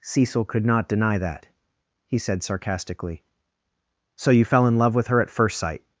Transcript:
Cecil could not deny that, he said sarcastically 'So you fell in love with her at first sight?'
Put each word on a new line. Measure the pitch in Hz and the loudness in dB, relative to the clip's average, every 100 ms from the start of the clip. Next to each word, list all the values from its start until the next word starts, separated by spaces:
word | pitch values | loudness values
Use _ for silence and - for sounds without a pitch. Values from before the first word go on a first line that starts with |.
Cecil | - - 123 120 | -2 0 2 0
could | 107 117 | -2 0
not | 113 117 - | 2 0 0
deny | 104 110 104 | 0 0 0
that, | 90 73 _ _ _ _ _ _ _ | -4 -8 _ _ _ _ _ _ _
he | 120 | -6
said | - 95 | -2 -4
sarcastically | - 95 - 92 - 90 87 85 _ _ _ _ _ _ _ _ _ | -4 -6 -4 -6 -8 -10 -10 -10 _ _ _ _ _ _ _ _ _
'So | - - | -4 4
you | 123 | 4
fell | 113 131 123 | 4 4 4
in | 117 | 2
love | 117 | 2
with | 120 117 | 0 0
her | 120 | 0
at | - | 0
first | - 110 - | 0 0 0
sight?' | 85 78 _ _ | -8 -8 _ _